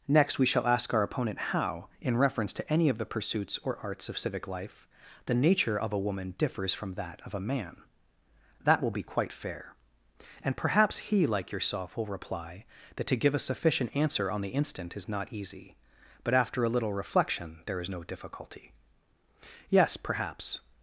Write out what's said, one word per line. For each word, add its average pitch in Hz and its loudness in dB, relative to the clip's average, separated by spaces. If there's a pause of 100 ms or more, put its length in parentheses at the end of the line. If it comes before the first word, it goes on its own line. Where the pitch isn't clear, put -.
Next, 143 4
we 135 6
shall 120 2
ask 120 2
our 110 4
opponent 110 -2
how, 92 -2 (120)
in 123 0
reference 120 2
to - -2
any 160 4
of 113 0
the 113 -2
pursuits - -2
or 127 -4
arts - -4
of 101 -6
civic 98 -4
life, 95 -8 (380)
the 127 2
nature 123 4
of 104 -2
a 101 0
woman 98 -2
differs 98 0
from 98 -4
that 90 -8
of - -8
a 101 -4
man? 101 -4 (880)
That 160 4
will 123 2
be 104 -4
quite - -2
fair. - -10 (680)
And 135 0
perhaps - 2
he, 190 4
like 101 0
yourself, 95 -2
will 113 -2
reply 92 -8 (300)
that - -2
to 135 4
give 135 2
a 139 0
sufficient - 0
answer 143 2
on 101 -2
the 101 -4
instant 107 -2
is 98 -8
not 101 -4
easy; 101 -8 (480)
but 120 0
after 127 2
a 117 2
little 113 0
reflection 90 0
there 95 -2
is 87 -4
no 87 -6
difficulty. - -12 (1000)
Yes, 185 6
perhaps. - -4 (220)